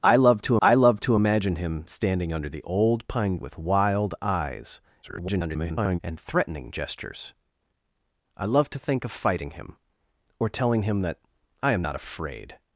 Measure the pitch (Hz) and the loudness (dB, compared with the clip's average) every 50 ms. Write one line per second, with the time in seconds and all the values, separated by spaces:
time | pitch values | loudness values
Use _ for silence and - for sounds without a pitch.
0 | - 95 113 131 131 123 120 107 - - 120 107 95 101 120 131 123 120 113 101 | 6 6 6 8 8 6 6 4 2 2 2 4 6 6 6 8 6 6 4 4
1 | - - 117 104 107 107 107 110 95 98 87 80 87 85 80 78 80 - - - | 2 2 4 4 4 4 4 2 2 0 0 0 -2 -4 -4 -4 -6 -6 -4 -2
2 | - 98 95 90 87 82 82 80 73 73 71 76 - - 90 98 110 113 117 113 | 0 0 0 0 -2 -2 -2 -4 -4 -6 -8 -10 -8 -4 0 2 2 2 2 0
3 | - - - 123 107 98 92 85 - 67 - - 80 85 98 98 101 104 98 101 | -4 -6 -4 -2 0 0 -2 -2 -6 -10 -12 -8 -2 0 2 2 4 2 2 0
4 | 104 98 - - - 101 95 87 78 69 60 53 57 - - - _ _ _ _ | -2 -2 -4 -6 -4 -2 -2 -2 -2 -4 -6 -10 -12 -14 -16 -16 _ _ _ _
5 | - - - - 87 87 101 92 87 80 76 76 78 85 82 - 107 98 90 87 | -20 -14 -12 -8 -4 -2 -2 -2 -2 -2 -4 -4 -4 -2 -2 -2 0 0 -2 -2
6 | - 85 82 80 - - - 180 - - 80 73 64 57 - 80 73 - - - | -4 -6 -10 -10 -10 -4 -2 -2 -2 -2 -6 -10 -10 -10 -8 -8 -6 -6 -6 -10
7 | - - - - - - _ _ _ _ _ _ _ _ _ _ _ _ _ _ | -10 -14 -12 -14 -16 -18 _ _ _ _ _ _ _ _ _ _ _ _ _ _
8 | _ _ _ _ _ _ _ - 95 104 120 139 147 - - 143 - - 139 127 | _ _ _ _ _ _ _ -8 -4 2 2 2 2 0 -6 -8 -2 -2 -2 -2
9 | - 117 - - - 120 92 87 73 71 - 80 52 - - _ _ _ _ _ | -2 -6 -12 -2 -2 -2 -2 0 -4 -10 -12 -14 -16 -16 -18 _ _ _ _ _
10 | _ _ _ _ _ _ _ _ 113 110 - - - 120 117 113 98 110 107 101 | _ _ _ _ _ _ _ _ -4 -4 -2 0 0 2 2 2 0 0 0 0
11 | 92 85 - _ _ _ _ _ _ _ _ _ - 139 120 92 87 76 69 - | 0 -2 -4 _ _ _ _ _ _ _ _ _ -2 0 0 0 -2 -4 -6 -8
12 | - - - - 80 73 64 53 52 - - - _ _ _ | -10 -12 -10 -8 -8 -8 -8 -12 -14 -18 -20 -20 _ _ _